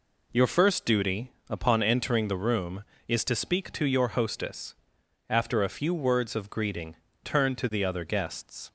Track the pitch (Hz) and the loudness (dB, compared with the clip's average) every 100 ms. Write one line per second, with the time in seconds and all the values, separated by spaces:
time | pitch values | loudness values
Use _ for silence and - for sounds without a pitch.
0 | _ _ _ 120 127 - 196 - - 107 | _ _ _ 2 4 6 4 2 2 2
1 | 95 95 127 _ _ 113 - 110 107 120 | 2 -2 -6 _ _ 0 4 4 4 2
2 | - 117 104 95 107 113 87 92 - _ | 2 0 0 0 0 0 -2 -8 -12 _
3 | - 117 - 117 - 185 - - 143 131 | -4 -2 0 -2 0 -2 -2 -2 0 2
4 | 123 - 113 - 101 - - - _ _ | 0 0 -2 -2 -8 -8 -14 -16 _ _
5 | _ _ _ 113 - 117 98 - 151 175 | _ _ _ 0 2 0 0 0 -2 0
6 | 131 123 120 110 101 - 104 92 80 - | 2 2 0 -6 -4 -4 -2 -4 -8 -12
7 | _ _ - 147 135 127 120 104 95 90 | _ _ -2 0 0 0 -2 0 0 -2
8 | 82 104 82 - - - - | -2 -2 -2 -8 -14 -16 -14